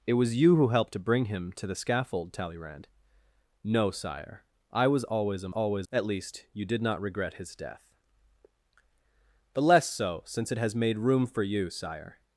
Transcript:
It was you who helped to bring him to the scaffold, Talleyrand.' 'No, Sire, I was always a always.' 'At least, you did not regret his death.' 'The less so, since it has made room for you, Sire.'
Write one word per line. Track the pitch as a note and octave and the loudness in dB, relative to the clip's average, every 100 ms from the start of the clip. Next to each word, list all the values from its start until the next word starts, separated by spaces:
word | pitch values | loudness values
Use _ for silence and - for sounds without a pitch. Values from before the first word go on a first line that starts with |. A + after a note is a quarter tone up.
| - | 2
It | |
was | A#2+ A#2+ | 2 2
you | A#2 E3 | 6 8
who | E3 C3 | 8 6
helped | A#2 G#2+ | 4 2
to | G#2 | -4
bring | F2+ A#2+ | 0 2
him | A2 G2+ F2+ | 2 -2 -6
to | - F#2+ | -8 -8
the | |
scaffold, | F#2 - B2 C3 F#2 E2+ | -6 -2 -2 0 -4 -4
Talleyrand.' | - F2 E2+ D#2+ D2+ - _ _ _ _ _ _ _ | -8 -8 -8 -12 -14 -18 _ _ _ _ _ _ _
'No, | G#2 A2+ G#2 | 0 2 2
Sire, | - F2+ D2 - - _ _ _ | 0 -10 -10 -12 -16 _ _ _
I | A2 C3 | 0 2
was | C#3+ | 2
always | A2+ A2 G#2 F#2+ | 0 -2 0 -2
a | F#2 | -4
always.' | A2 G#2+ G2+ F2+ | -2 -2 -2 -2
'At | B2 G#2 | -2 -2
least, | G2 - - _ | -4 -6 -16 _
you | G#2 | -10
did | G2 A#2 | -4 -2
not | A2+ F#2 | -2 -2
regret | G2 F#2+ F2+ | -6 -6 -8
his | - F#2 | -8 -16
death.' | - C#2 A1+ _ _ _ _ _ _ _ _ _ _ _ _ _ _ _ _ _ | -12 -14 -14 _ _ _ _ _ _ _ _ _ _ _ _ _ _ _ _ _
'The | - | 0
less | D3+ F3 - | 6 6 4
so, | - G2 E2+ | -4 -4 -4
since | - - A2+ | -8 -6 -4
it | A#2+ | -2
has | A2+ | -2
made | A#2 A2+ G#2+ | 0 0 2
room | A#2 C3 B2 | 2 2 2
for | - | -2
you, | G2+ G#2 F2+ | -2 -2 -2
Sire.' | - E2 D#2+ F2 - _ | -6 -10 -10 -14 -20 _